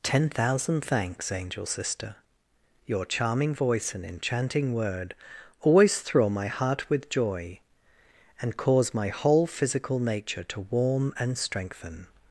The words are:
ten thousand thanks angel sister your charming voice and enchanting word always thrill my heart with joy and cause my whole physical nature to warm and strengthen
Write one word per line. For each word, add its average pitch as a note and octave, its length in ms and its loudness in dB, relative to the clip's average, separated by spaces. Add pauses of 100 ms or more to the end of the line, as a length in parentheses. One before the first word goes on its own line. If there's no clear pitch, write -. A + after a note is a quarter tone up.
ten D3 260 2
thousand C3+ 540 0
thanks F#2+ 480 -2
angel F#2 340 -6
sister - 500 -6 (720)
your G2 200 -2
charming B2+ 480 0
voice B2 440 0
and F2+ 100 -8
enchanting B2 680 -2
word F#2+ 420 -4 (460)
always F#3+ 380 8
thrill A2+ 300 4
my G2+ 180 -2
heart C3 420 -2
with C#3 200 -2
joy F#2 500 -2 (840)
and A#2+ 160 -2
cause C3 380 4
my G#2 140 0
whole D#3 380 4
physical C3 520 -2
nature G#2+ 460 -4
to - 160 -8
warm B2+ 580 0
and B2 200 -2
strengthen F2+ 680 -8 (240)